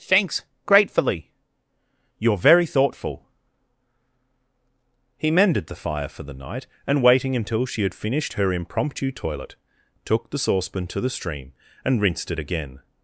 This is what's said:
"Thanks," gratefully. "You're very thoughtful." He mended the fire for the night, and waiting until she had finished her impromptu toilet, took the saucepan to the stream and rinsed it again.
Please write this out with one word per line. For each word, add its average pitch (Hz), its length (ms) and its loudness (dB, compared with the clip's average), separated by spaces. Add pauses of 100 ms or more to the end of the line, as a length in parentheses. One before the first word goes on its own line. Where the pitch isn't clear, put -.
"Thanks," 190 400 0 (220)
gratefully. 139 640 2 (880)
"You're 107 320 2
very 175 160 6
thoughtful." - 640 -2 (1900)
He 156 120 0
mended 160 360 2
the 85 100 -10
fire 76 320 -4
for - 140 -12
the 69 100 -10
night, 67 340 -10 (200)
and 143 160 2
waiting 127 340 4
until 117 300 -2
she - 160 -4
had 95 120 0
finished 127 400 -4
her 95 200 0
impromptu 127 580 -4
toilet, 71 440 -6 (500)
took - 240 0
the 147 80 -4
saucepan 95 500 -2
to 101 140 -4
the 127 80 -2
stream 71 420 -8 (320)
and 127 160 2
rinsed 95 300 0
it 80 100 -2
again. 73 400 -6 (240)